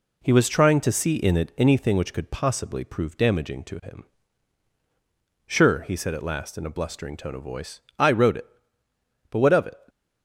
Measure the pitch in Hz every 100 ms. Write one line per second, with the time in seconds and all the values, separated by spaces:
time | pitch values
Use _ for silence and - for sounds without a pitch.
0 | _ _ - 123 120 - 151 151 - -
1 | 170 156 95 85 82 - 127 135 - 95
2 | 87 - 78 - 139 - - 65 65 -
3 | 78 - 117 92 73 65 - 82 - -
4 | - _ _ _ _ _ _ _ _ _
5 | _ _ _ _ _ - 151 76 - 90
6 | - 78 80 76 - - 80 82 82 -
7 | 73 76 - 67 71 64 - - _ -
8 | 147 113 120 - - _ _ _ _ _
9 | _ _ _ 110 135 175 - - _ _
10 | _ _